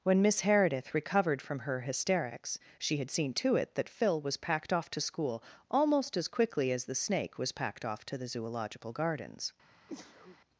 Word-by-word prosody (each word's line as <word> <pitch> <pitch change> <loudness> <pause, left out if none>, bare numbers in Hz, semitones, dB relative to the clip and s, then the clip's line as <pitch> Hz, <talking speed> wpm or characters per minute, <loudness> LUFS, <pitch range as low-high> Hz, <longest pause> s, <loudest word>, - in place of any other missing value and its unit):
When 190 +1 +6
Miss 210 0 +5
Heredith 180 -10 +4
recovered 155 -2 +2
from 145 -3 -5
her 130 0 -3
hysterics 135 0 -1 0.2
she 150 -1 0
had 135 -1 -4
seen 140 -4 0
to 260 -2 +3
it - - -1
that - - -2
Phil 195 -10 +1
was 140 -1 -2
packed 160 +1 -2
off 170 -1 +1
to 150 - -4
school 125 -6 -2 0.3
almost 280 -3 +4
as 165 -2 0
quickly 160 - +1
as 125 0 -1
the 130 - -6
snake 185 +5 0
was 130 - -1
packed 100 - -5
off 105 -1 -5
to 140 - -6
the 125 -1 -7
Zoological 115 -1 -6
Gardens. 155 +2 -3
150 Hz, 180 wpm, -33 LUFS, 130-190 Hz, 0.3 s, When